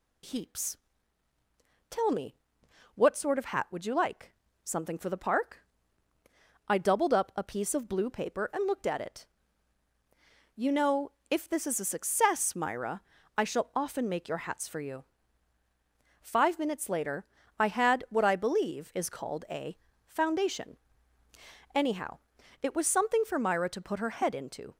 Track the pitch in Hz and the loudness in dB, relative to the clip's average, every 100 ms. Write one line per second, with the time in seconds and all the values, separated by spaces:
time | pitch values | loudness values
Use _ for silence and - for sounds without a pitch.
0 | _ _ - 254 - - - - _ _ | _ _ -8 -8 -8 -6 -6 -8 _ _
1 | _ _ _ _ _ _ _ _ _ - | _ _ _ _ _ _ _ _ _ 0
2 | 453 214 131 _ _ _ _ - - - | 2 2 -2 _ _ _ _ -20 -20 4
3 | 254 - 294 269 - 156 - 175 196 269 | 4 4 0 0 0 -4 -2 -6 -2 0
4 | 339 - - _ _ _ - 170 165 165 | 0 -2 -18 _ _ _ -6 -4 -4 -6
5 | 185 185 - 359 - - _ _ _ _ | -6 -4 2 2 0 -12 _ _ _ _
6 | _ _ _ _ _ _ - 202 190 202 | _ _ _ _ _ _ -2 2 4 4
7 | 330 214 190 - - 202 202 294 233 190 | 6 4 2 -6 -4 -4 0 -2 -2 -2
8 | 220 - - - 214 381 392 392 185 143 | -2 -4 -8 -4 -6 -2 -2 0 -2 -4
9 | - - - _ _ _ _ _ _ _ | -6 -12 -20 _ _ _ _ _ _ _
10 | _ _ _ _ _ - 254 285 285 277 | _ _ _ _ _ -2 2 4 4 2
11 | 285 _ _ 302 - 330 294 240 190 170 | -2 _ _ -2 0 -2 0 -2 -2 -4
12 | - - 440 - - 175 156 117 120 170 | -4 4 4 4 -2 -2 -4 -4 -6 -8
13 | _ _ _ - 214 247 - 254 285 - | _ _ _ -2 0 0 -2 -4 -4 -2
14 | 226 175 - 165 - - - 160 143 131 | -2 -2 -4 -6 -4 -8 -8 -8 -8 -10
15 | - _ _ _ _ _ _ _ _ _ | -14 _ _ _ _ _ _ _ _ _
16 | _ _ - 226 302 330 302 302 - 170 | _ _ -2 4 4 2 -4 -4 -2 -2
17 | 147 143 - _ _ - 214 226 247 254 | -2 -6 -10 _ _ -2 0 4 2 2
18 | - 220 208 190 214 392 240 139 170 185 | 0 2 4 4 2 2 0 -4 -6 -6
19 | 175 - 131 151 - 151 139 - _ _ | -6 -6 -6 -6 -6 -8 -8 -10 _ _
20 | _ - 320 320 381 - - - _ _ | _ 0 2 2 0 -2 -12 -16 _ _
21 | _ _ _ - - - - 277 277 185 | _ _ _ -20 -20 -20 -4 0 0 -2
22 | - - _ _ - - - 330 320 370 | -6 -12 _ _ -20 -6 -2 0 2 2
23 | 427 453 440 320 220 175 180 - - 196 | 4 2 2 2 2 2 0 -4 -6 -4
24 | 226 - 339 139 131 - - | -4 0 0 0 -8 -12 -12